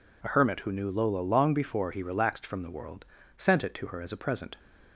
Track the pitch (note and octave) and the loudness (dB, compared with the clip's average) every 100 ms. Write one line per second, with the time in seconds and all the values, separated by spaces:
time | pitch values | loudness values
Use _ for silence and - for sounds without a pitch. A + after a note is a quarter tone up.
0 | - - - C#3+ B2+ F#2 G#2+ G2 G2 F#2+ | -20 -10 0 4 4 2 -2 -2 -2 0
1 | A2 G2 F#2 A#2 D3 D3 C3+ G#2+ F#2 F#2+ | 0 0 4 4 4 2 0 -2 -2 -4
2 | F2+ F#2+ A2+ - - G2 E2+ D#2+ D#2+ F2 | -2 0 0 0 -8 -8 -6 -10 -10 -12
3 | - - - - - F3+ G2 - - F2+ | -18 -20 -20 0 4 4 2 -6 -8 -8
4 | F2 G2+ - B2 - - - - - | -8 -6 -4 -4 -6 -14 -20 -20 -20